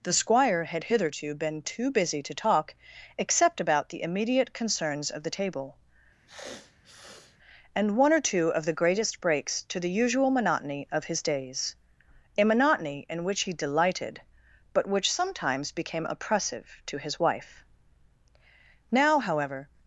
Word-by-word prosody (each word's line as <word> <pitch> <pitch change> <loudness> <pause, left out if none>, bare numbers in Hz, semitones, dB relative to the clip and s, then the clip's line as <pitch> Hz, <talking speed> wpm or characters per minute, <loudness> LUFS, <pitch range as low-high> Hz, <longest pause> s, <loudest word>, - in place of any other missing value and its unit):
The 175 -1 +2
Squire 225 -8 +4
had 165 0 -6
hitherto 155 -9 -1
been 155 0 -5
too 240 - -3
busy 155 - 0
to 155 - -9
talk, 185 -5 +1 0.5
except 340 -1 +4
about 150 -5 +1
the 165 - -10
immediate 230 +9 0
concerns 155 -10 -2
of 150 - -10
the 165 - -5
table, 155 -7 -6 2.0
and 205 +2 +1
one 290 +4 +7
or 320 - +4
two 175 -9 +2
of 160 - -1
the 165 - 0
greatest 180 +7 +1
breaks 155 -6 0
to - - -6
the 175 -1 -3
usual 245 +6 +2
monotony 145 - 0
of 155 - -2
his 165 -1 -3
days; 135 - -3 0.6
a 205 - +6
monotony 220 - +3
in 170 +2 -6
which 200 0 0
he 190 - -3
delighted, 160 +3 -1 0.5
but - - +1
which 200 0 +2
sometimes 145 - -2
became 165 -1 -6
oppressive 215 -3 -3
to - - -7
his - - -6
wife. - - -2 1.2
Now, 290 +5 +5
however 145 - -3
170 Hz, 145 wpm, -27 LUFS, 155-225 Hz, 2.0 s, one